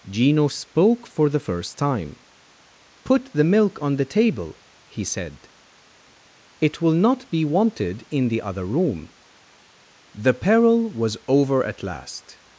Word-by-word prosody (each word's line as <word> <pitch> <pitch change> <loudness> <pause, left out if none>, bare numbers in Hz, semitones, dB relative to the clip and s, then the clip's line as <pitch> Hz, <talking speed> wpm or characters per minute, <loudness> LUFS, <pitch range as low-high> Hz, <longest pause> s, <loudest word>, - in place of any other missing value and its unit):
Gino 140 +9 +3
spoke 220 - +1
for 150 -2 +1
the 150 +1 -1
first 85 -9 -7
time. 125 - -3 0.9
"Put 265 0 0
the 150 - +3
milk 205 +5 +3
on 145 -1 -1
the 140 -1 -1
table," 210 - -1 0.3
he - - -7
said. - - -7 1.1
"It 155 +2 0
will 165 -1 +3
not 245 +9 +2
be 160 -2 0
wanted 150 - -1
in 135 -5 0
the 115 -1 -2
other 95 -2 -7
room." 120 - -2 1.0
The 120 +5 +2
peril 230 - +3
was 115 - -3
over 135 -1 +3
at - - -7
last. - - -11
150 Hz, 140 wpm, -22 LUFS, -, 1.1 s, Gino